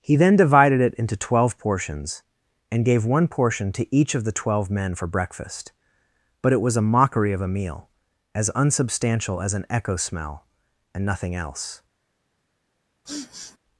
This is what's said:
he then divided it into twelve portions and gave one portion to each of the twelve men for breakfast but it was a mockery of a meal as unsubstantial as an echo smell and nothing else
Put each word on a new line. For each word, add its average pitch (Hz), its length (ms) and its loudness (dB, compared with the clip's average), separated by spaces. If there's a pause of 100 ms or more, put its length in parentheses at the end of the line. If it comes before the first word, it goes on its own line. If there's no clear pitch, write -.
he 147 120 4
then 180 200 6
divided 143 460 6
it 123 140 2
into 113 200 -2
twelve 120 440 0
portions 76 640 -4 (480)
and 113 140 0
gave 120 200 2
one 147 220 2
portion 110 460 -2
to - 220 -4
each 147 200 2
of 120 80 -4
the 110 80 -2
twelve 104 380 -2
men 95 260 -4
for 87 120 -6
breakfast - 680 -8 (680)
but 131 140 2
it 107 80 0
was 117 160 0
a 107 100 2
mockery 113 460 2
of 92 80 -4
a 95 60 -4
meal 92 420 -6 (440)
as 107 220 -2
unsubstantial 117 840 0
as 98 100 -4
an 101 180 -4
echo 104 280 -2
smell 76 480 -8 (480)
and 95 100 -4
nothing 92 320 -4
else - 460 -10 (2000)